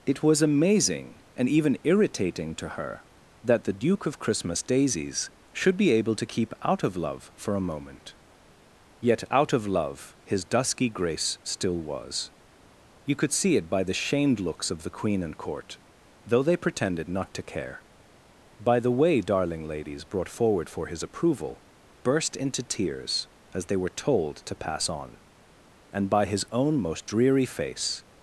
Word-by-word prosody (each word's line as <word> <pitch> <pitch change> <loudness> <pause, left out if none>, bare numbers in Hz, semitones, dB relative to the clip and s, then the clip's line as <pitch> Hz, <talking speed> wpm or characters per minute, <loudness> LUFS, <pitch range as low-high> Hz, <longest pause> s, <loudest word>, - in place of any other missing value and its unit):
It 140 +2 -1
was 155 0 +6
amazing 155 - +4
and 125 - +2
even 150 +1 +4
irritating 100 - +2
to - - -7
her - - -8 0.4
that - - +3
the 100 - 0
Duke 170 - 0
of 155 - -5
Christmas 90 -6 -1
Daisies 125 - +1 0.2
should 190 0 +3
be 205 - +5
able 110 0 +3
to 120 - -3
keep 115 -1 -3
out 185 +1 +1
of 95 - -1
love 85 - -6
for 105 - -3
a 95 -2 -1
moment: 70 -5 -10 0.8
yet 120 -1 +2
out 145 +1 +4
of 115 -8 +2
love 70 -8 -3
his 100 -2 -2
dusky 125 +6 +2
grace 85 -7 -1
still 90 -2 -2
was: 80 -3 -5 0.7
you - - +1
could - - 0
see - - +5
it 80 - -3
by 95 +1 +1
the 95 0 -3
shamed 140 +2 +2
looks 95 - -2
of - - -6
the - - -7
Queen 105 -3 -2
and 80 -4 -8
court - - -9 0.5
(though 120 +4 +4
they 170 +5 +3
pretended 95 - -2
not 90 0 -4
to - - -6
care), 65 - -9 0.7
by 120 +3 +4
the 125 +1 +1
way 150 +8 +5
darling 85 -6 -1
ladies 75 -2 -8
brought - - -4
forward 115 -2 +1
for - - -7
his - - -7
approval 155 - -2 0.4
burst 155 +5 +2
into 135 -1 -3
tears 65 - -2 0.3
as 90 -1 -5
they 100 - 0
were 90 -2 -3
told 75 -3 +1
to - - -9
pass - - -2
on, - - -9 0.8
and 100 0 -1
by 105 0 +4
his 100 0 -1
own 140 +6 +2
most 80 - -3
dreary 130 +4 +4
face. - - -3
105 Hz, 170 wpm, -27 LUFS, 85-140 Hz, 0.8 s, was